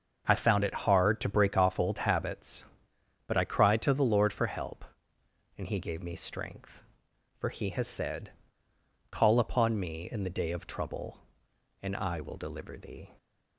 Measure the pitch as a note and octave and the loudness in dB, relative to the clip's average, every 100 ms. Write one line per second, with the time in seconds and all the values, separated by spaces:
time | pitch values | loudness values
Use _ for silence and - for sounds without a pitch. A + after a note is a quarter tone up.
0 | _ _ - G#2 - G2+ G2+ - - F#2+ | _ _ 0 2 4 4 2 -2 2 4
1 | F#2+ A2 G#2 G#2+ G2+ G2 F#2 - F2+ G#2 | 4 2 0 2 2 4 2 2 -2 0
2 | G#2+ F2+ F2+ F#2+ - - - _ _ _ | 0 0 -2 -6 -4 -4 -8 _ _ _
3 | _ _ - F#2+ F#2 - G#2 A2+ - C#3 | _ _ -2 -2 0 4 4 6 2 2
4 | C3 G#2 G#2 - A2+ - C#2 - - _ | 2 4 2 0 -4 -4 -8 -10 -16 _
5 | _ _ _ _ _ - F#2 G2+ F2 E2 | _ _ _ _ _ -10 -4 -4 -2 -6
6 | F2 E2 - - G1+ - - - - _ | -6 -4 -4 -4 -8 -12 -18 -20 -20 _
7 | _ _ _ _ A2+ - G2 G#2+ B2 - | _ _ _ _ -4 -2 -4 0 0 2
8 | D2 D#2 - - _ _ _ _ _ _ | -2 -4 -10 -18 _ _ _ _ _ _
9 | _ - A2 A#2+ A2+ - A2+ G#2+ F2 E2 | _ 2 4 6 4 2 2 2 -2 -6
10 | F2+ A2+ F#2 F#2 E2 E2+ - - E2 D#2+ | -6 -4 -4 -2 -2 -4 -6 -6 -4 -4
11 | D#2+ - - _ _ _ _ _ G2 G2 | -8 -12 -20 _ _ _ _ _ -6 -4
12 | G2 E2 D2 - D#2 D2+ - C2+ - C2+ | -2 -4 -6 -8 -8 -8 -10 -12 -12 -14
13 | - - _ _ _ | -14 -20 _ _ _